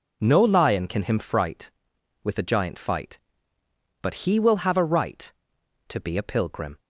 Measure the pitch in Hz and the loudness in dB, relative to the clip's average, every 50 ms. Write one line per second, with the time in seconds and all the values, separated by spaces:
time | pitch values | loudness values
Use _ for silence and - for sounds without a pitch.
0 | _ _ _ _ 107 110 139 175 226 226 196 185 160 131 104 92 90 - - 107 | _ _ _ _ 2 4 6 6 6 6 4 4 4 4 2 2 0 -2 -4 -4
1 | 92 - 110 104 - - - 110 92 82 - _ - - _ _ _ _ _ _ | 0 0 -2 -2 -2 0 0 0 0 0 -4 _ -18 -20 _ _ _ _ _ _
2 | _ _ _ _ _ 104 - - 90 - 117 104 92 85 - - - - 92 80 | _ _ _ _ _ -4 -4 -4 -2 0 0 0 0 -2 -6 -8 -4 -4 -4 -4
3 | - _ - _ _ _ _ _ _ _ _ _ _ _ _ _ _ _ _ _ | -4 _ -18 _ _ _ _ _ _ _ _ _ _ _ _ _ _ _ _ _
4 | - 92 - - - 180 208 220 214 233 220 185 175 190 175 180 175 156 165 165 | -6 -6 -6 -4 -2 0 0 4 4 2 2 2 0 0 0 0 0 2 0 0
5 | 110 73 - - - - _ _ _ _ _ _ _ _ _ _ _ _ - 107 | 0 -2 -8 -12 -16 -16 _ _ _ _ _ _ _ _ _ _ _ _ -10 -6
6 | - 85 82 95 104 - - 120 92 80 - - 80 73 71 _ _ | -6 -2 -4 -4 -4 -2 -2 -2 -2 -2 -6 -8 -10 -10 -10 _ _